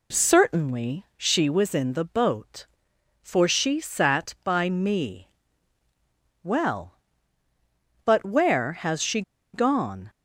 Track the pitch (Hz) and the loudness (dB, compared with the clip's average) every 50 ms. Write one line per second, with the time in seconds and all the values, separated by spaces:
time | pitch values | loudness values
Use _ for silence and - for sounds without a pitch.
0 | _ _ - - - - - 349 392 - - 175 151 135 123 120 117 120 135 180 | _ _ -2 -2 2 6 6 6 6 4 2 -2 -2 -2 -4 -4 -4 -4 -6 -8
1 | - _ _ _ - - - 185 156 143 147 190 208 - - 151 131 127 127 160 | -10 _ _ _ -2 0 2 2 2 2 2 0 0 0 0 -2 -2 0 -2 -2
2 | 165 170 _ 226 240 202 120 107 - _ - - - _ _ _ _ _ _ _ | -4 -2 _ 0 2 2 0 -2 -8 _ -20 -20 -20 _ _ _ _ _ _ _
3 | _ _ _ _ _ - - 185 175 175 - - - 269 285 311 - - - - | _ _ _ _ _ -2 2 2 2 4 2 0 0 -2 -2 -4 -6 -8 -2 0
4 | 170 143 139 156 - - - _ _ 190 180 175 175 180 185 180 190 202 208 190 | 2 2 2 0 -2 -8 -18 _ _ -2 0 0 0 0 -2 -2 0 0 -2 -2
5 | 147 107 92 98 95 _ _ _ _ _ _ _ _ _ _ _ _ _ _ _ | -4 -6 -8 -14 -20 _ _ _ _ _ _ _ _ _ _ _ _ _ _ _
6 | _ _ _ _ _ _ _ _ - 170 220 302 339 151 113 98 85 90 _ _ | _ _ _ _ _ _ _ _ -6 -2 -2 0 0 -2 -2 -4 -8 -14 _ _
7 | _ _ _ _ _ _ _ _ _ _ _ _ _ _ _ _ _ _ _ _ | _ _ _ _ _ _ _ _ _ _ _ _ _ _ _ _ _ _ _ _
8 | _ - 220 208 - 196 202 285 349 349 196 131 117 131 175 - - 170 160 151 | _ 2 2 2 2 -2 0 2 2 4 2 2 0 -4 -6 -4 -4 -4 -2 -2
9 | - - - 220 196 _ _ _ _ _ - - 240 262 285 254 156 104 98 95 | -4 -4 -2 -4 -6 _ _ _ _ _ -4 0 0 0 2 0 -2 -4 -8 -12
10 | 98 107 _ _ | -14 -16 _ _